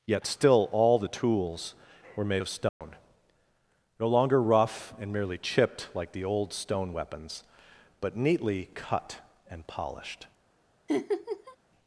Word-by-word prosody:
Yet - - 0
still - - +5
all 115 +3 +6
the 100 - -3
tools 95 -8 -2 0.4
were 105 - -2
made 95 -1 0
of 95 - -4
stone, - - -5 1.1
no 115 - 0
longer 130 +3 +5
rough 110 -1 +3
and 100 -1 -8
merely 100 -3 -3
chipped 85 - +1
like 85 -1 -6
the 95 -1 -7
old 100 -1 -2
stone 95 -4 -3
weapons, 80 -1 -9 0.6
but - - -5
neatly 115 - 0
cut - - -5 0.3
and 80 -3 -15
polished. - - -9
100 Hz, 125 wpm, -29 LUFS, 90-115 Hz, 1.1 s, all